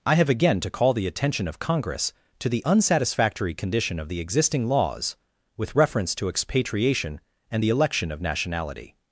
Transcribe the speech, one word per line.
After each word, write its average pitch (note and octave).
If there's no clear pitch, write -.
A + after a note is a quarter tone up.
I C#3+
have E3
again B2+
to F#2+
call B2+
the G#2+
attention G#2
of D#2
Congress C3
to B2+
the A#2
unsatisfactory B2+
condition F#2
of D2+
the F2
existing A#2
laws G2+
with G#2+
reference B2+
to F#2+
expatriation A2+
and A2
the A2
election B2+
of D#2
nationality. D#2